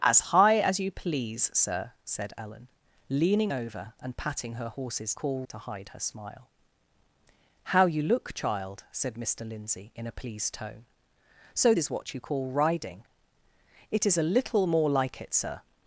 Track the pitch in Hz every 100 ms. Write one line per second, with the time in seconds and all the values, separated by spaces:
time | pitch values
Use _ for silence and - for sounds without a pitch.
0 | 120 - - 175 208 220 - 190 190 -
1 | 180 151 113 113 - - - 90 107 _
2 | - - 104 - 107 110 123 _ _ _
3 | _ 135 175 208 214 131 117 104 101 -
4 | 131 - 156 143 120 117 117 - 127 -
5 | 110 - 143 131 131 117 - 101 98 -
6 | - 113 104 - 123 _ _ _ _ _
7 | _ _ _ _ _ _ - 185 185 151
8 | 151 247 - - 131 101 95 98 _ -
9 | 131 113 117 - 113 110 107 - 104 -
10 | 117 - 123 107 - - 110 110 - _
11 | _ _ _ - - - 240 214 147 127
12 | - 131 - 139 131 135 156 170 95 92
13 | - _ _ _ _ _ _ - - 214
14 | 208 170 156 214 - 214 185 165 151 139
15 | 131 - - - 85 - _ _